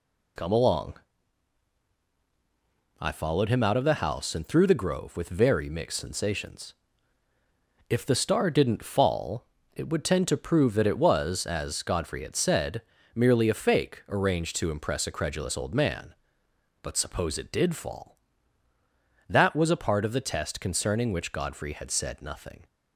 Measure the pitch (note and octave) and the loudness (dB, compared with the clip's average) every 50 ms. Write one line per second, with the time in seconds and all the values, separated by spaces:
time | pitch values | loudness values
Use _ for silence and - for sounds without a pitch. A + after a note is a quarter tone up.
0 | _ _ _ _ _ _ _ - E2+ E2+ G#2 A#2 B2+ A#2 F2 C#2+ G#1+ - - - | _ _ _ _ _ _ _ -8 -2 2 2 4 4 4 4 2 -2 -8 -14 -16
1 | _ _ _ _ _ _ _ _ _ _ _ _ _ _ _ _ _ _ _ _ | _ _ _ _ _ _ _ _ _ _ _ _ _ _ _ _ _ _ _ _
2 | _ _ _ _ _ _ _ _ _ _ _ _ _ _ _ _ _ _ _ _ | _ _ _ _ _ _ _ _ _ _ _ _ _ _ _ _ _ _ _ _
3 | D2+ D#2 D2+ - E2 D#2 D#2+ F2+ G#2 F2 B2 B2+ A2+ G2+ G#2+ B2+ C3 D#3 D3 - | -6 -6 -4 -2 -2 -2 0 0 2 2 2 2 2 2 2 2 2 0 0 0
4 | - D#2 B1+ - - - - E2+ D#2+ - - D#3+ F#3+ F#3+ F#3 B2 G2 E2 C2+ C2+ | 0 -4 -4 -4 -6 -6 -6 -6 -6 2 4 4 6 6 4 2 2 -4 -4 -6
5 | - - - F2+ E2+ - F2+ E2+ A2+ C3+ A#2+ D#2+ D2 C#2+ D#2 E2+ - - - - | -8 -10 -8 -8 -8 -6 2 4 4 4 4 0 -2 -4 -6 -8 -8 -6 -8 -8
6 | - B1 - - - G#2 G2+ - - - - - - - - _ _ _ _ _ | -8 -8 -6 -4 -4 -2 -2 -4 -8 -10 -14 -16 -18 -18 -18 _ _ _ _ _
7 | _ _ _ _ _ _ _ _ _ _ _ _ _ _ _ _ _ _ - A#2+ | _ _ _ _ _ _ _ _ _ _ _ _ _ _ _ _ _ _ -4 -2
8 | - - B2+ - - - F#3+ A#3 A3+ F3+ C3+ D3 C#3+ A#2+ G#2+ - - - - - | 0 0 0 0 2 0 0 0 0 2 4 4 4 4 2 -2 -6 -2 2 4
9 | C3+ F2+ A1+ G1+ G1+ C#2 G2+ B2 _ _ _ _ _ _ _ - C3+ C3 D#3+ D#3+ | 4 4 4 0 -4 -6 -8 -10 _ _ _ _ _ _ _ -10 -6 -4 -4 -4
10 | - - F#3 F#3 F#3 - D#3 C3 - - E3+ D#3 C#3+ B2 G2 G#2+ G#2+ G#2 D#2+ G#2+ | 0 2 2 2 4 2 0 -2 0 2 4 4 4 4 4 2 2 2 2 4
11 | D3+ F3 F#2+ D2+ C#2+ D#2+ F#2 - - - E2+ D#2+ D2 C#2+ D2 - - - F#2+ E2+ | 4 4 4 2 0 -2 -4 -4 -4 -4 -4 -4 -4 -4 -6 -6 -2 0 -2 -2
12 | D2+ - - C2+ C2+ - - - - F#3 F3 G#2 D2 D2 - - _ _ _ _ | -2 -4 -8 -10 -10 -8 -4 -2 0 0 0 0 0 -2 -6 -8 _ _ _ _
13 | _ _ _ A#2 A#2+ B2+ B2 A#2 A2+ A2 G#2+ - - A#3 A#3 A2+ C2+ - - - | _ _ _ 4 6 6 6 6 6 2 2 2 2 2 2 2 0 -2 -12 -20
14 | - - - G2+ F#2+ G2 F#2 E2+ E2 - - - - E2 D2+ D2 - - D2 C#2+ | -10 -6 -2 0 2 2 2 0 -2 -4 -2 -2 -2 -2 -2 -2 -4 -4 -4 -2
15 | - F#2+ - - - D2 D2 D#2 C#2 B1 - - C2 C2 D#2 C3 D3 G2+ - - | -4 -6 -4 -4 -4 -4 -4 -4 -6 -6 -6 -6 -6 -2 0 0 0 0 0 -4
16 | - - - _ _ _ _ _ _ _ _ _ _ _ _ _ - D2 - - | -12 -16 -20 _ _ _ _ _ _ _ _ _ _ _ _ _ -12 -4 -2 -2
17 | - - - - F2+ D#2 C#2 C#2+ - - - G#2 D#3+ F3+ D#3 - - - - - | -4 -2 -2 -2 -2 -2 -4 -6 -8 -4 0 0 2 2 0 -4 -8 -10 -10 -10
18 | - - _ _ _ _ _ _ _ _ _ _ _ _ _ _ _ _ _ _ | -14 -18 _ _ _ _ _ _ _ _ _ _ _ _ _ _ _ _ _ _
19 | _ _ _ _ _ - - C#3 E3+ - - C#3+ E3 D#3+ E3+ - - - G#2 G#2 | _ _ _ _ _ 2 4 6 6 6 4 2 2 2 2 0 2 0 2 2
20 | G2+ G#2+ A2+ C3+ - - - D2+ - - - - - G2 D#2+ - - A2 G#2 A2+ | 0 0 -2 -4 -4 -2 -4 -4 -4 -4 -8 -6 -6 -4 -2 0 0 0 0 2
21 | A#2+ A#2+ F#2+ E2+ E2 - - D2+ C#2+ D2 C#2+ - D2+ D2 D2 - B1 B1 - - | 0 0 -2 -2 -4 -4 -6 -4 -4 -4 -6 -6 -8 -8 -8 -8 -8 -4 -4 -4
22 | D2+ C2+ - - - D2+ D2 - - - - - - _ _ _ _ _ _ | -4 -4 -8 -10 -10 -10 -10 -10 -12 -16 -16 -18 -20 _ _ _ _ _ _